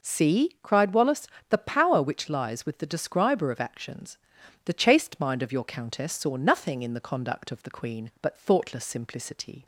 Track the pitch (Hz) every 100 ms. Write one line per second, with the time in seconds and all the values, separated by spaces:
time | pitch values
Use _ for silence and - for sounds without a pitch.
0 | - - 151 196 330 _ - 202 202 220
1 | 254 294 - - _ 208 - 285 339 226
2 | 139 - - 147 117 113 - - 147 170
3 | - 180 226 269 143 117 120 - - -
4 | - - _ _ - _ - - - 262
5 | - - 139 131 120 131 117 - 117 -
6 | 147 - 151 131 160 - - 131 120 120
7 | - 131 120 120 - 117 - - 120 113
8 | 113 _ 143 - - 185 - 123 - 120
9 | 117 120 - - - 135